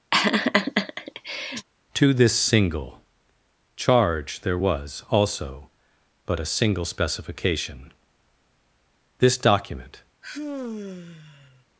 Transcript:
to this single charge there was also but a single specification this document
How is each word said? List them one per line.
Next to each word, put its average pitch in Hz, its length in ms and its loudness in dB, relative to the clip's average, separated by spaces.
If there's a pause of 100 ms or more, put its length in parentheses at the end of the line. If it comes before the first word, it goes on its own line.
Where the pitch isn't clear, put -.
(1900)
to 139 200 6
this 120 200 6
single 78 680 2 (760)
charge 90 640 2
there 90 180 -2
was 78 540 -2
also 73 600 -2 (560)
but 90 140 -2
a - 40 -4
single 92 400 0
specification 80 1080 -4 (1300)
this 123 200 4
document 87 640 0 (1800)